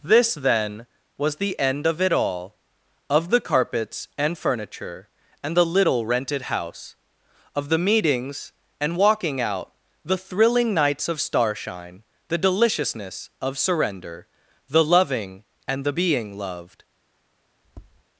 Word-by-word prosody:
This, 230 +8 +6
then, 115 -6 0 0.3
was 150 +1 0
the 200 +4 -3
end 135 +2 0
of 165 +2 +1
it 185 -1 +3
all 95 - -1 0.5
of 155 +4 +2
the 245 +3 +4
carpets, 120 -3 -1
and 150 +4 0
furniture, 110 -8 -5 0.3
and 155 +4 -4
the 175 - +7
little 165 -9 +2
rented 130 +3 -1
house; 85 -8 -6 0.6
of 145 0 -3
the 160 - +4
meetings 155 - +1 0.3
and 150 +4 -1
walking 195 -8 +3
out, 105 -6 -3 0.3
the 190 +4 0
thrilling 220 +5 +2
nights 145 -5 +2
of 165 -3 -2
starshine, 95 -4 -2 0.3
the 170 +1 0
deliciousness 185 - 0
of 135 +1 -4
surrender, 100 - -1 0.4
the 160 +4 +5
loving 130 - +2 0.2
and 135 +1 -3
the 145 - 0
being 135 - -1
loved. 90 -3 -9
145 Hz, 130 wpm, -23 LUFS, 115-175 Hz, 0.6 s, the